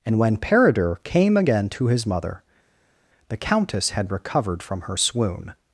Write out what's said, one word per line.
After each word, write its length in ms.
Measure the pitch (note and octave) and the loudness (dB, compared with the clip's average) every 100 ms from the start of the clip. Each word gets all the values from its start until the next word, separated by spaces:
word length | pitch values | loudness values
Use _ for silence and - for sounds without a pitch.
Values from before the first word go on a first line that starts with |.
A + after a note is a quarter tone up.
And 120 | - A2 | 0 2
when 200 | A2+ A2 | 2 0
Peredur 600 | - A3 A#3+ G#2+ E2+ E2+ | 2 4 6 4 0 -2
came 340 | - F3 G3 G#3 | -2 2 4 4
again 320 | E3+ G#2+ G2+ | 2 2 0
to 180 | - B2 | -2 0
his 180 | A#2+ | 0
mother, 380 | G#2+ F2+ F2 F#2+ _ _ _ _ _ _ _ _ _ | 0 -4 -4 -12 _ _ _ _ _ _ _ _ _
the 80 | - | -8
Countess 540 | - G#3+ G3 G2 - | 0 0 0 -2 -4
had 200 | - F#2+ | -4 -4
recovered 500 | F#2+ - D3+ G#2 F2 | -4 -2 -2 -2 -6
from 200 | - F#2 | -6 -8
her 160 | - F#2 | -6 -4
swoon. 580 | - A#2+ G#2+ F2 F#2+ - _ | -2 0 -2 -4 -12 -18 _